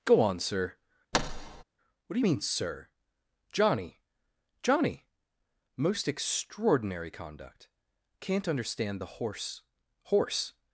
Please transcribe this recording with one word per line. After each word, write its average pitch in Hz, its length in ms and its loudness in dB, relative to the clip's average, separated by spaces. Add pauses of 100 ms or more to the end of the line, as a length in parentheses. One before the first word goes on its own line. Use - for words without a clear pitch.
'Go 233 160 8
on, 98 200 4
sir! 92 380 -2 (1300)
What - 80 -8
do 233 60 0
you 262 60 2
mean, 143 160 2
sir? - 500 -4 (640)
Johnny! 143 460 2 (640)
Johnny! 254 420 2 (720)
Most 170 320 0
extraordinary 113 1000 -2
conduct! 76 580 -14 (520)
Can't 190 280 -2
understand 113 520 -2
the 92 200 -10
horse - 440 -6 (420)
horse! - 500 0 (200)